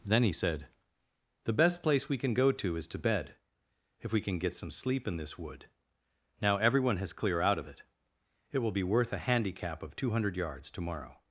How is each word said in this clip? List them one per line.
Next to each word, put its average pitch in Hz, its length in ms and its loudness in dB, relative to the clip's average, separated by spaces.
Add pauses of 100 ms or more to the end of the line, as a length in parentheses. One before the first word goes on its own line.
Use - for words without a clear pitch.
Then 110 180 4
he 104 80 4
said: 80 360 -2 (760)
"The 113 100 -2
best 165 300 2
place 147 260 2
we 139 80 0
can 123 160 -2
go 131 180 4
to 98 240 -2
is 82 120 -4
to - 100 -8
bed. 98 380 0 (640)
If 107 100 -4
we 107 100 2
can 90 180 -2
get 87 160 0
some 82 160 -8
sleep 127 360 -2
in 90 100 -2
this 76 200 -8
wood, - 300 -10 (760)
now 101 160 4
everyone 117 400 4
has 90 160 -4
clear 87 280 0
out 92 180 4
of 73 80 -8
it, - 160 -18 (680)
it 143 80 -2
will 113 120 0
be 95 120 0
worth 113 300 0
a 95 60 -6
handicap 95 640 -2
of 78 120 -12
two 127 160 -2
hundred 104 240 0
yards 78 360 -4
tomorrow." 82 460 -6 (140)